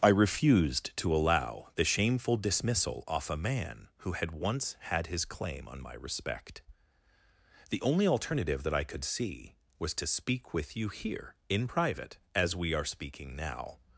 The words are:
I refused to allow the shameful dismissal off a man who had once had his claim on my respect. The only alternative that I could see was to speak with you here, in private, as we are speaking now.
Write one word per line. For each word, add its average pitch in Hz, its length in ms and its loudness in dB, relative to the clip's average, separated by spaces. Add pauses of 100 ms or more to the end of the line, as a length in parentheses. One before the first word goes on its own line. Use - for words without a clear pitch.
I 107 60 10
refused 101 880 6
to 85 160 0
allow 78 640 2
the - 80 2
shameful 120 520 2
dismissal 101 720 0
off 80 220 -2
a 78 80 0
man 80 600 -4
who - 160 -6
had 85 180 -4
once 95 480 -2
had 85 260 -2
his 85 200 -4
claim 69 420 -8
on 64 120 -12
my 62 140 -12
respect. 64 720 -8 (1040)
The 104 120 -2
only 175 260 4
alternative 85 560 0
that 76 100 0
I 73 100 2
could 67 200 -6
see - 540 -6 (200)
was 82 160 -4
to - 140 -4
speak - 480 -2
with - 200 -2
you 110 140 -2
here, - 460 -8 (140)
in 113 180 0
private, 123 520 -2 (160)
as 87 220 2
we 85 180 0
are 76 120 0
speaking 69 500 -8
now. 64 440 -8 (180)